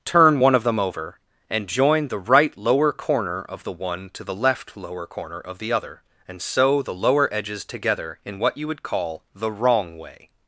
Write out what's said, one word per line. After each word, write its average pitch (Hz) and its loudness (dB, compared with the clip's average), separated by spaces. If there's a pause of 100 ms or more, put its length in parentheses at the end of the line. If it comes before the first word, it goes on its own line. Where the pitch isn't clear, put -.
Turn 156 6
one 131 8
of 117 4
them 113 2
over, 87 -4 (320)
and 101 -4
join 147 2
the 107 -4
right 131 4
lower 135 2
corner 95 -2
of - -12
the 98 -6
one 90 -6
to - -12
the 95 -6
left 123 -2
lower 90 -8
corner 85 -10
of 90 -12
the 110 -4
other, 98 -6 (240)
and 92 -12
sew 135 2
the 95 -6
lower 131 2
edges 104 -6
together 101 -4
in 98 -10
what 120 0
you 151 -6
would 151 -8
call 85 -4 (120)
the 110 -2
wrong 104 2
way." 78 -18 (160)